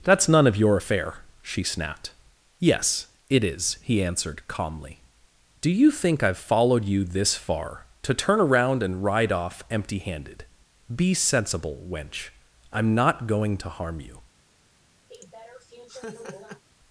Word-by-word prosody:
"That's 195 Hz, +1 st, +6 dB
none 155 Hz, -4 st, +7 dB
of 110 Hz, -5 st, +3 dB
your 105 Hz, -1 st, +4 dB
affair," -, -, -3 dB, 0.2 s
she -, -, -5 dB
snapped. -, -, -5 dB, 0.4 s
"Yes, -, -, +2 dB, 0.2 s
it 130 Hz, -4 st, +3 dB
is," 95 Hz, +3 st, -1 dB
he 110 Hz, -5 st, 0 dB
answered 85 Hz, 0 st, -4 dB
calmly. 75 Hz, -5 st, -9 dB, 0.6 s
"Do 155 Hz, -, +1 dB
you 275 Hz, -, +6 dB
think 180 Hz, -, 0 dB
I've 95 Hz, -1 st, +2 dB
followed 120 Hz, -1 st, +2 dB
you 100 Hz, 0 st, 0 dB
this 95 Hz, +3 st, +1 dB
far, -, -, -7 dB, 0.2 s
to -, -, 0 dB
turn 205 Hz, +2 st, +2 dB
around 130 Hz, -, +3 dB
and 95 Hz, 0 st, -4 dB
ride 110 Hz, +2 st, +1 dB
off 85 Hz, +1 st, -4 dB
empty 105 Hz, -2 st, -4 dB
handed? 90 Hz, -11 st, -11 dB, 0.5 s
Be 180 Hz, +8 st, +1 dB
sensible, 105 Hz, -, 0 dB
wench. 75 Hz, -5 st, -9 dB, 0.4 s
I'm 110 Hz, +1 st, +1 dB
not 120 Hz, 0 st, +2 dB
going 105 Hz, -2 st, -1 dB
to 95 Hz, -, -11 dB
harm 85 Hz, -3 st, -9 dB
you." -, -, -19 dB
105 Hz, 135 wpm, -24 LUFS, 95-130 Hz, 0.6 s, none